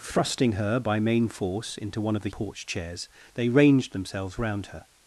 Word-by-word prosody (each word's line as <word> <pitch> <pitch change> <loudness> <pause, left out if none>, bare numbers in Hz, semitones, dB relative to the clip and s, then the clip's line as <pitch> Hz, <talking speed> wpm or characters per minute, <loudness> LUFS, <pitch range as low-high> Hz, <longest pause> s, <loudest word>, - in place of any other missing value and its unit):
Thrusting 125 -4 +1
her 105 +5 0
by 110 -3 0
main 115 +1 +2
force 100 +2 -5
into 105 +1 -6
one 110 0 0
of 105 - -2
the 105 - -5
porch - - -8
chairs, 85 +1 -6 0.3
they 120 -1 0
ranged 135 0 +6
themselves 95 0 -7
round 105 -5 -3
her. - - -16
110 Hz, 190 wpm, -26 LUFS, 100-115 Hz, 0.3 s, ranged